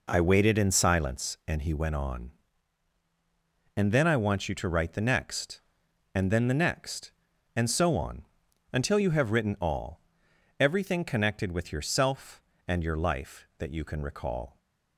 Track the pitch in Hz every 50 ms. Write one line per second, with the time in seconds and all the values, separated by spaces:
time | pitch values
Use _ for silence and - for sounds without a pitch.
0 | _ - - 90 85 87 95 98 101 110 107 107 101 98 92 - - 90 87 85
1 | 73 65 67 - - - - _ _ - 80 76 73 82 78 71 78 80 76 71
2 | 71 67 64 60 60 64 _ _ _ _ _ _ _ _ _ _ _ _ _ _
3 | _ _ _ _ _ _ _ _ _ _ _ _ _ _ _ 104 101 101 101 131
4 | 160 170 156 123 104 104 101 95 - - 98 - - 92 82 85 82 - - 98
5 | 104 123 131 101 - - - - - - - - _ _ _ _ _ _ _ _
6 | _ _ _ 98 95 95 110 117 120 123 127 147 175 139 - - - - - -
7 | - - _ _ _ _ _ _ _ _ _ 117 117 120 - - 170 175 147 90
8 | 65 58 58 65 - _ _ _ _ _ _ _ _ _ - 127 127 - 202 208
9 | 202 185 156 156 135 101 107 117 107 104 101 - 87 82 73 64 57 65 82 _
10 | _ _ _ _ _ _ _ _ _ _ _ _ 135 143 165 208 185 - 185 175
11 | 170 - - 110 104 107 104 - 110 95 85 87 - - - 76 - - - 139
12 | 131 135 139 - - - - - _ _ _ _ _ - 90 90 82 80 78 78
13 | 85 87 73 65 - - - - - _ _ _ 85 71 73 80 76 - 82 76
14 | 71 71 - - - 62 60 62 60 60 _ _ _ _ _ _ _ _ _